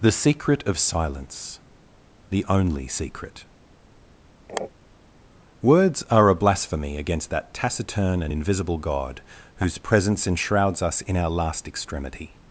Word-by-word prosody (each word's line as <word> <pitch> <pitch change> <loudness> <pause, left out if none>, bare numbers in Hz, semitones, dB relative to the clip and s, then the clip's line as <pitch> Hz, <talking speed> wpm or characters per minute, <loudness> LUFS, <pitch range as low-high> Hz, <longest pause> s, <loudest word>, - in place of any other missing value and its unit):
The 110 -1 +6
secret 145 +4 +2
of 100 - -1
silence 70 -5 -2 0.7
the 100 +1 0
only 90 -8 0
secret. - - -8 2.2
Words 160 - +5
are 110 -3 +6
a 95 - +6
blasphemy 80 -6 0
against 80 +2 -4
that - - -4
taciturn 95 -4 -2
and 75 -1 -5
invisible 85 +3 -2
God, 70 -4 -5 0.3
whose 90 -1 -2
presence 105 -1 +2
enshrouds 95 +1 +1
us 85 +1 0
in 95 -2 -3
our 85 -2 0
last 85 -1 -3
extremity. 70 -1 -9
90 Hz, 120 wpm, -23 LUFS, 80-100 Hz, 2.2 s, The